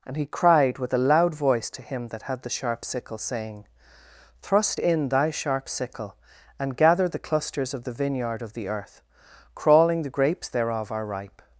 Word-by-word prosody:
And 135 +3 -9
he 150 - -1
cried 145 -4 +4
with 125 0 -2
a 125 +1 +2
loud 160 +3 +5
voice 135 -6 +1
to 130 - -12
him 120 0 -7
that 110 -1 -10
had 130 -2 -5
the 125 - -8
sharp 120 -2 -3
sickle, 115 -3 -6
saying: 110 -3 -6 0.7
Thrust 205 +1 +2
in 160 -5 +1
thy 135 +4 +2
sharp 135 -3 -3
sickle 110 -5 -6 0.4
and 135 -2 -4
gather 175 +4 +6
the - - -8
clusters 145 -3 -2
of 125 -3 -7
the 125 - -6
vineyard 125 -4 -3
of 110 -2 -9
the 110 -5 -7
earth, 105 -1 -7 0.5
crawling 165 +2 +5
the 140 -3 -7
grapes 145 +6 0
thereof 115 -3 -2
are 110 0 -4
ripe. 100 -1 -9
130 Hz, 185 wpm, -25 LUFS, 115-150 Hz, 0.7 s, gather